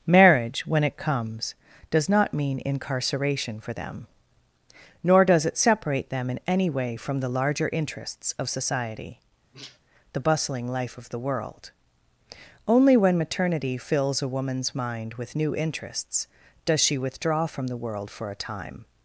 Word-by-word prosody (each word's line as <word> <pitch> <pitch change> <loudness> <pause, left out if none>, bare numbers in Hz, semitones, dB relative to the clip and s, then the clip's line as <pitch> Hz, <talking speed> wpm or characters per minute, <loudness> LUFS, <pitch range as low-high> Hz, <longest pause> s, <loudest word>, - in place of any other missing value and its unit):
Marriage, 165 -9 +8
when 155 -2 +2
it 145 - 0
comes, 115 -7 -3 0.4
does 160 +2 +2
not 205 0 +4
mean 140 -3 -2
incarceration 135 -3 -2
for 115 - -9
them, - - -10 1.0
nor 185 +2 +8
does 175 -4 +5
it 160 - -2
separate 200 - +2
them 130 -1 -4
in 125 - -4
any 185 -1 +2
way 125 -4 -3
from 135 +5 -4
the 130 -1 -3
larger 140 +5 0
interests 160 -4 -4
of 125 - -3
society, 125 -3 -4 0.9
the 140 - -4
bustling 135 -5 0
life 125 -2 -5
of 120 -1 -16
the 120 - -6
world. 130 -2 -6 0.9
Only 255 +3 +7
when 185 -5 +5
maternity 160 -5 -1
fills 140 +1 0
a 135 - -2
woman's 130 0 -3
mind 115 -4 -6
with 120 +3 -9
new 155 0 -1
interests 155 -2 -3 0.4
does 160 -3 +3
she 145 - +5
withdraw 155 +5 -1
from 135 -4 -6
the 125 - -5
world 105 -4 -7
for 110 -3 -8
a 100 - -10
time. - - -9
135 Hz, 155 wpm, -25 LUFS, 125-160 Hz, 1.0 s, Marriage